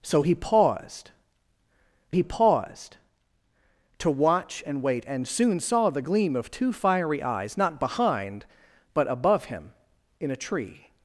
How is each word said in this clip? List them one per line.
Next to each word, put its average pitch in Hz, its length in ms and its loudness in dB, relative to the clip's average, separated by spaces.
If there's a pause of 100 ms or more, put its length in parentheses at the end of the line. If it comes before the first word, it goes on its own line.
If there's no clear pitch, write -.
So 151 200 2
he 165 140 2
paused - 760 0 (1000)
he 170 140 2
paused 170 720 2 (1040)
to 170 100 0
watch 156 560 0
and 143 160 -4
wait, 127 240 0
and 127 220 -6
soon 220 320 2
saw 233 300 0
the 175 120 -2
gleam 175 360 0
of 120 140 -4
two 254 240 -2
fiery 170 480 0
eyes, 107 360 -4
not 170 220 0
behind, 107 640 -2 (480)
but 139 180 0
above 147 340 2
him, 90 260 -12 (480)
in 147 120 -4
a 131 60 -4
tree. - 540 -8 (140)